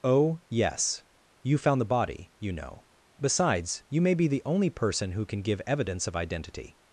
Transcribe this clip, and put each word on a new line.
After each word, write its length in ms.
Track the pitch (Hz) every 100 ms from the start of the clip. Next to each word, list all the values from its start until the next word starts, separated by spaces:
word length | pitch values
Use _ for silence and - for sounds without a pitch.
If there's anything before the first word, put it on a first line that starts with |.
"Oh, 360 | 131 135 156 165 _
yes. 540 | 113 95 - - - _ _ _ _
You 140 | 127 143
found 220 | 151 135
the 60 |
body, 460 | 107 123 101 - 90 _
you 120 | 104
know. 340 | 85 65 - _ _ _ -
Besides, 640 | 139 - 175 92 85 - _
you 120 | 151
may 120 | 180
be 140 | 175 160
the 140 | 139
only 240 | - 185 185
person 420 | - 110 - 98
who 140 | 92
can 160 | 107 104
give 200 | 98 101 -
evidence 400 | 143 95 90 -
of 80 |
identity. 600 | 85 85 85 - - - _ _